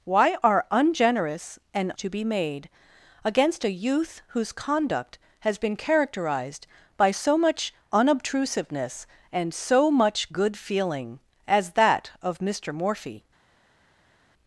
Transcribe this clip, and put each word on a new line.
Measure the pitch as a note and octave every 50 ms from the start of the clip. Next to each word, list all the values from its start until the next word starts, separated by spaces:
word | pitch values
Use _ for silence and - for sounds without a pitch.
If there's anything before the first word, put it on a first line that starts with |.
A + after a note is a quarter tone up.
| _
Why | F3+ F#3 G3 A#3+ D#4+ F#4 - -
are | A3 G3+ F3+ - _
ungenerous | G3+ A#3 C#4+ E4 D#4+ - A#3 A#3 B3 A3+ E3+ D3+ D3+ E3+ - - - _ _ _ -
and | G3+ F#3 F#3 -
to | - - F#3+
be | F3+ G#3 A3
made | A3 A3 G3 E3+ D3+ C#3+ C#3+ D3+ - _ _ _ _ _ - _ _ _ _ _
against | A3 G3+ B3+ C#4 D#4+ D#4+ -
a | - G#3
youth | F#3+ F3 G3+ B3 C4+ D4+ D#4+ - - - _ _
whose | - A#3+ A3 - -
conduct | - - - D4 D#4 D#4 B3 D#3+ B2 B2 _ - _ _ _ _ _
has | - A3 G#3 -
been | - G#3+ G#3
characterized | - - - D#4+ D#4 C#4+ - - G3 E3+ D#3 C#3+ C3 B2+ C#3 C#3+ - - _ - - _ _ _
by | - G3+ G3
so | G3 - - D4 D4
much | D#4+ E4+ D#4+ D#4 - - - _ _ _ _
unobtrusiveness | - G#3 A#3+ C#4+ D4+ B3+ - - - C4+ C4+ C4 - A3 D#3+ _ D3+ C#3 B2+ B2 - - - _ - _ _ _ -
and | F3+ E3+ E3+
so | D#3+ - - - B3+ B3+ D4 D#4
much | D4 C4 A3 G#3+ G#3 - - -
good | D#3+ D#3+ G3+ G#3+ G#3
feeling | - - - G3+ G3 F#3+ F3+ D3+ C3+ B2 A#2 A#2 C3 _ _ _ _ _
as | - G3 G#3 F#3+ F3
that | _ A3 A3 G#3 D3 - - - - _
of | - F3+ E3+ -
Mister | F#3 G3 G#3 - - D#3+
Morphy? | D3 D#3 F3 G3+ G#3+ - - C#3 G#2+ G#2+ _ _ _ _ _ _ _ _ _ _ _ _ _ _ _ _ _ _ _ _ _ _ _ _ _